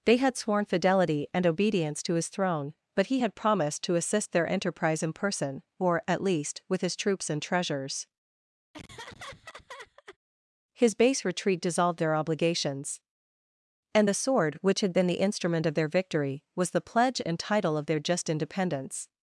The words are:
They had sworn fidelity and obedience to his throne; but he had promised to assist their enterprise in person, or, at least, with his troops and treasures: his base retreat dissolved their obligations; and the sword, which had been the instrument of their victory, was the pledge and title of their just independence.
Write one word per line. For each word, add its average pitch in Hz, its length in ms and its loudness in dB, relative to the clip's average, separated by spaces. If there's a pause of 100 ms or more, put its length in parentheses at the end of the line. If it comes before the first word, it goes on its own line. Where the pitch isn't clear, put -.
They 226 120 6
had 254 180 2
sworn 208 300 0
fidelity 180 640 2
and 180 140 0
obedience 170 580 2
to 175 120 -2
his 165 140 -2
throne; 160 440 -2 (220)
but 196 120 2
he 262 120 0
had 240 180 -2
promised 185 480 0
to 180 120 0
assist 202 360 0
their 170 160 2
enterprise 170 560 -2
in 165 80 -2
person, 151 500 -4 (160)
or, 175 300 0
at 175 160 -2
least, 165 460 -2
with 185 100 0
his 180 160 -2
troops - 320 -2
and 151 140 -2
treasures: 147 680 -4 (2750)
his 233 200 2
base 262 300 2
retreat 185 380 0
dissolved 175 380 0
their 156 160 2
obligations; 156 840 -2 (920)
and 214 160 6
the 202 80 2
sword, 175 480 2
which 196 180 4
had 190 100 2
been 185 140 4
the 175 160 2
instrument 170 460 2
of 147 80 0
their 156 120 2
victory, 147 560 -2 (120)
was 180 160 0
the 170 100 0
pledge 247 420 0
and 165 140 -2
title 185 400 0
of 147 80 -4
their 156 140 0
just 175 280 -2
independence. 156 800 -4 (220)